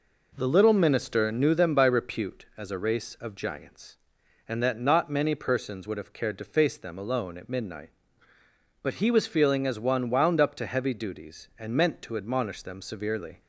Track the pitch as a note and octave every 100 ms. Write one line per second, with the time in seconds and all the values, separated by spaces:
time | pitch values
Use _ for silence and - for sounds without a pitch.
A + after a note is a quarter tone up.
0 | _ _ _ - C3 E3 A3 G#3+ E3 C3
1 | - A2+ G#2+ A2+ C#3+ D#3+ E3+ C#3 C3 B2
2 | - - F#2+ - - - G2+ F#2+ G#2+ A2+
3 | - - A#2 G2 G#2 D2 D#2 - - -
4 | _ _ _ _ - A#2 B2 A2+ B2 E3
5 | - C#3+ D3+ D3 - B2 - G2 F#2+ G2+
6 | - - A2 G2 G#2 D#3 D#3 - F#2 F2
7 | G#2 B2+ F#2 F2 F#2 B2+ G#2 D#2+ D#2 _
8 | _ _ _ _ _ _ _ _ C#3 -
9 | A3 A#3 - D#3+ C#3+ C#3 C3+ G#2+ A#2+ C3
10 | A#2+ B2+ D#3+ E3 C#3+ - A2 C3 C3 A2
11 | G#2+ D#2+ D#2+ - - _ A2+ B2 E3+ B2
12 | - A2+ G2 C3 G#2+ - F#2 F#2+ - G#2
13 | G#2 A2 D#2+ E2